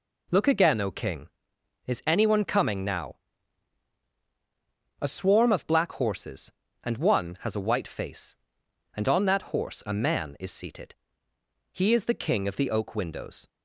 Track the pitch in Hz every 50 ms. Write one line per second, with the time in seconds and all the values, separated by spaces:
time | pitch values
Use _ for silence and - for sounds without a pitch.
0 | _ _ _ _ _ _ - 190 - 277 254 180 190 160 127 107 101 98 - -
1 | - 101 85 71 71 - _ _ _ _ _ _ _ _ _ _ _ - 127 -
2 | _ 160 165 196 220 214 214 208 202 - - 208 165 117 104 95 95 101 95 87
3 | 76 64 - _ _ _ _ _ _ _ _ _ _ _ _ _ _ _ _ _
4 | _ _ _ _ _ _ _ _ _ _ _ _ _ _ _ _ _ _ _ _
5 | 147 139 - - - 190 202 220 240 240 214 156 - - 160 160 170 - - -
6 | 131 110 95 - - 76 67 - - - _ _ _ _ _ _ - 120 117 113
7 | 151 196 208 120 90 85 87 - - 117 - 107 95 104 120 131 - - - -
8 | 92 73 - - - - - _ _ _ _ _ _ _ _ _ _ _ _ 104
9 | 104 131 139 180 208 190 190 196 - - - 120 87 - - - - 107 101 101
10 | 117 151 165 104 80 73 71 - - 92 - - - 80 - - - _ - _
11 | _ _ _ _ _ _ _ _ _ _ _ _ _ _ _ - 185 208 233 233
12 | - - 233 - - - 127 101 98 98 98 - 139 - 110 110 107 - - 110
13 | 92 82 78 69 58 50 - - - _ _ _